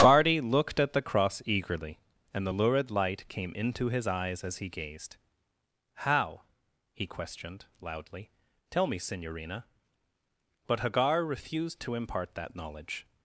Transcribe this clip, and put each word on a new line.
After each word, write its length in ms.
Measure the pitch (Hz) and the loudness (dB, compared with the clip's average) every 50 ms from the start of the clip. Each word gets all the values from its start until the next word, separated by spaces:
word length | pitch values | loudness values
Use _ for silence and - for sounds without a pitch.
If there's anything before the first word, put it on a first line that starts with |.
Bardi 400 | 117 127 139 151 156 160 165 160 | 12 10 10 10 8 6 2 2
looked 380 | 131 113 120 143 151 - - - | 2 2 2 2 2 2 2 2
at 140 | 143 139 - | 2 4 2
the 80 | 139 131 | -2 -2
cross 400 | - - 107 98 98 - - - | 2 4 4 4 4 2 -2 -2
eagerly, 540 | - 107 98 - - 90 80 78 78 78 _ _ _ _ _ _ _ - | 0 0 0 0 -2 -4 -4 -4 -10 -12 _ _ _ _ _ _ _ -4
and 120 | 98 98 | -2 -2
the 40 | 95 | 0
lurid 400 | 92 98 107 117 131 135 135 123 | 2 4 4 4 4 2 0 0
light 380 | 107 101 95 92 98 - - | 0 0 0 0 -2 -6 -10
came 260 | - - 110 92 90 - | -10 -8 -6 -6 -6 -4
into 340 | 98 110 123 123 - 131 120 | -2 -2 -2 0 0 -2 0
his 180 | 120 127 110 | 0 0 0
eyes 380 | 107 92 90 92 92 92 90 - | 0 0 0 -2 -2 -4 -4 -6
as 140 | 92 87 - | -8 -6 -6
he 100 | 101 90 | -8 -8
gazed." 480 | - 87 78 76 76 78 - - - _ _ _ _ _ _ _ _ _ _ _ _ _ _ _ _ | -6 -8 -10 -8 -10 -14 -16 -16 -18 _ _ _ _ _ _ _ _ _ _ _ _ _ _ _ _
How?" 480 | - - 139 143 143 107 80 85 - - _ _ _ _ _ _ _ _ _ | -6 0 2 2 2 2 0 -6 -14 -20 _ _ _ _ _ _ _ _ _
he 120 | _ - 98 | _ -6 -6
questioned, 600 | - - - 85 - - - - 85 92 101 - _ _ _ | -6 -4 -8 -8 -8 -10 -12 -12 -12 -12 -14 -16 _ _ _
loudly." 500 | - 85 80 80 76 - - 92 107 _ _ _ _ _ _ _ _ _ | -8 -8 -8 -8 -8 -10 -12 -14 -14 _ _ _ _ _ _ _ _ _
Tell 180 | - 180 190 | 0 0 2
me, 100 | 160 107 | 2 0
signorina." 680 | - - - 107 90 82 80 82 80 80 80 92 117 - _ _ _ _ _ _ _ _ _ _ _ _ _ _ _ _ _ _ _ _ | -4 -4 -6 -6 -6 -6 -6 -6 -6 -6 -8 -8 -10 -10 _ _ _ _ _ _ _ _ _ _ _ _ _ _ _ _ _ _ _ _
But 120 | - 120 - | -2 0 0
Hagar 440 | - 120 101 127 127 139 156 170 170 | 0 0 2 4 4 4 2 2 2
refused 560 | 156 139 - - - 156 160 165 165 - _ | -2 -4 -6 -6 -6 -4 -2 -2 -4 -6 _
to 140 | - 131 120 | -6 -4 -4
impart 400 | 117 120 113 - 95 90 - _ | -4 -4 -2 -2 -4 -4 -4 _
that 200 | 85 82 - - | -10 -10 -8 -8
knowledge. 520 | 90 82 78 76 76 73 - - - - _ _ _ | -10 -10 -8 -10 -12 -10 -10 -12 -12 -12 _ _ _